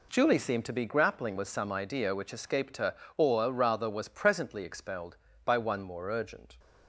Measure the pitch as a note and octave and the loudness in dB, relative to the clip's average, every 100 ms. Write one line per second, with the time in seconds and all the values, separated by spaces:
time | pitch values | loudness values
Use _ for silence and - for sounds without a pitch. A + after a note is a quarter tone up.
0 | _ - D4+ E3+ - A#2 A2+ B2 A#2 D3 | _ 4 6 4 4 -2 0 -4 0 4
1 | F3 - A#2 F#2+ G2 - G#2 G2 G2 C#3 | 2 2 -6 -4 -4 -4 -4 -4 -4 -2
2 | G2+ G2 G2 A#2+ - C#3 C#3 - G#2 - | -2 -2 -6 -10 -4 -2 -2 -2 -2 -2
3 | - - D3+ A2+ A#2 B2 A#2+ A2 A2+ G#2 | -12 2 4 4 2 2 2 2 -2 -4
4 | G#2 - G#3 F3+ B2+ G#2+ E2+ - - F#2 | -8 2 2 4 -4 -6 -8 -10 -8 -8
5 | F2 - _ - - A#2+ A2 G2+ G2 F2 | -10 -14 _ -6 2 2 2 -4 -6 -8
6 | F#2 A2+ G2+ - - - - - | -4 -4 -6 -12 -18 -20 -20 -20